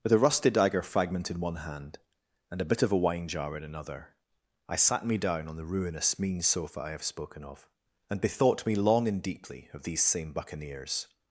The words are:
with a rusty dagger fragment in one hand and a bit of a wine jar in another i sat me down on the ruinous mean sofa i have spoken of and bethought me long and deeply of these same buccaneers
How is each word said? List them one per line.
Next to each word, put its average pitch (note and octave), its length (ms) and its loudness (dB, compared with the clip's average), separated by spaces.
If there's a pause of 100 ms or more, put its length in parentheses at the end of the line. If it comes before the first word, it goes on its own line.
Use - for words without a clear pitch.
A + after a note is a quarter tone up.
with A2+ 80 2
a A2+ 60 8
rusty C3+ 320 6
dagger G2 320 4
fragment F2+ 480 0
in F2 100 -4
one E2+ 180 -4
hand D2+ 420 -10 (500)
and F#2 100 -6
a F2+ 60 0
bit A2+ 160 2
of G#2+ 100 4
a G2 60 4
wine F2 300 2
jar D2+ 280 -4
in D2+ 80 -8
another D2+ 520 -10 (520)
i F2+ 80 -2
sat - 300 2
me A2+ 140 0
down E2 280 -2
on D#2 100 -8
the D#2+ 80 -6
ruinous E2+ 520 -2
mean F#2+ 240 -2
sofa E2 380 0
i C#2+ 100 -6
have D#2 140 -8
spoken D2+ 400 -8
of C#2 260 -16 (400)
and G2+ 100 -2
bethought - 460 2
me A2+ 80 0
long G#2+ 340 4
and G2+ 140 -2
deeply - 520 -10
of C#2+ 100 -12
these E2 180 -2
same D#2+ 320 2
buccaneers C#2+ 760 -8 (240)